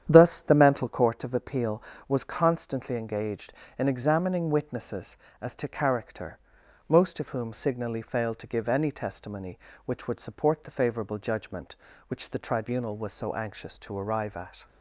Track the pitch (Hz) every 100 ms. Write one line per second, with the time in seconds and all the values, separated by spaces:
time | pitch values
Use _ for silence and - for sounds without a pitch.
0 | - 160 170 - - 147 143 139 123 -
1 | 120 117 127 123 - 135 117 107 - -
2 | - 135 - - 165 165 - 131 - 120
3 | 110 104 107 101 - - - - 139 127
4 | 135 156 185 185 165 147 147 120 - 98
5 | - - - _ 120 - 143 - 143 123
6 | - - 82 - _ _ _ _ _ 160
7 | 185 - 143 131 113 110 143 123 120 113
8 | 110 123 117 113 - 117 110 135 156 -
9 | 104 - 107 101 92 87 - - - 123
10 | - 117 - - 151 156 - - 120 113
11 | 101 107 - 110 - 90 - - - -
12 | _ - - 131 - 117 110 123 117 107
13 | 107 - 110 - 107 - - - - 98
14 | 98 110 107 95 90 - - _